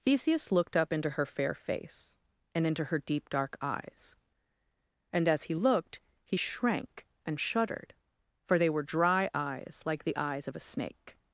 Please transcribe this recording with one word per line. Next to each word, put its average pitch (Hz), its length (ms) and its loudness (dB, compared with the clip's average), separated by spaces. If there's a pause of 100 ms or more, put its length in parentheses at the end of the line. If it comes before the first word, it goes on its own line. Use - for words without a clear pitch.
Theseus 302 480 2
looked 175 240 2
up 160 160 4
into 156 200 0
her 143 160 0
fair - 260 -2
face - 640 -8 (380)
and 165 100 2
into 160 200 0
her 156 120 -2
deep 147 340 -2
dark 139 320 -2
eyes, - 540 -8 (960)
and 170 160 2
as 156 160 2
he 165 120 -4
looked 208 460 0 (240)
he 185 140 -2
shrank - 720 -4 (180)
and 151 140 -4
shuddered, - 540 -2 (520)
for 175 140 4
they 165 100 6
were 151 140 0
dry 175 500 2
eyes 143 520 -6
like 156 180 -2
the - 140 0
eyes 143 320 -4
of 135 80 -8
a - 80 -10
snake. - 500 -8 (180)